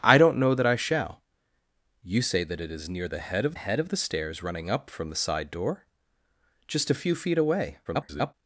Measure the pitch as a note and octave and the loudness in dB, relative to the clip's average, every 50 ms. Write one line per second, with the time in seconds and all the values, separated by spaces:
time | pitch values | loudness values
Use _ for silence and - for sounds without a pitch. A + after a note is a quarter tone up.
0 | - A2+ B2+ C#3+ E3 D#3+ C#3 C#3 C3 C3 C3 C3 B2 A#2+ B2 A#2 - - D#3+ D3+ | 10 10 10 10 10 8 6 4 2 2 4 4 4 2 2 0 0 -2 -2 -2
1 | G#2+ - - - _ _ _ _ _ _ _ _ _ _ _ _ _ _ _ _ | -2 -6 -8 -16 _ _ _ _ _ _ _ _ _ _ _ _ _ _ _ _
2 | - F2 F#2+ A#2+ B2+ - - F2 F2 D#2 F2 D#2+ E2 D#2 D#2+ D#2 D2+ E2+ F#2 F2 | -8 -2 0 0 0 2 0 0 0 0 -4 -6 -6 -8 -8 -8 -8 -8 -6 -6
3 | F2+ E2+ - E2+ D#2+ - F2+ G2 A#2+ D3 F3 - - G2 G#2+ C3+ D#3+ F#3 G3+ - | -4 -4 -6 -8 -6 -4 -2 -2 -2 -2 -4 -6 -4 -2 -2 -2 -2 -2 -4 -6
4 | - - - E2 D#2 D#2 E2 - F2 F2 E2+ E2+ E2 F2 A2 C#3+ - - - - | -4 -4 -4 -4 -4 -4 -8 -6 -6 -6 -6 -6 -4 -4 -4 -4 -4 -10 -10 -8
5 | E2 D#2 D#2 - - - D#2 D#2 D#2 D2+ - E2+ F#2 C3 F#3 - _ _ _ _ | -8 -6 -6 -4 -4 -2 -2 -4 -4 -6 -6 -4 -4 -4 -4 -6 _ _ _ _
6 | _ _ _ _ _ _ _ _ _ _ _ _ _ - - D3+ - - E3+ - | _ _ _ _ _ _ _ _ _ _ _ _ _ -6 -4 -4 0 0 -2 -2
7 | - F3+ E3 - - F3+ E3+ D#3+ D#3 D3+ E3 G3+ D3+ C#2+ C2+ - _ - E2+ C#3+ | 0 -2 -2 -2 -2 0 0 2 2 2 0 0 -2 -6 -8 -12 _ -4 -4 -4
8 | - - - D2+ B2+ C#3+ _ _ _ | -4 -6 -4 -4 -4 -4 _ _ _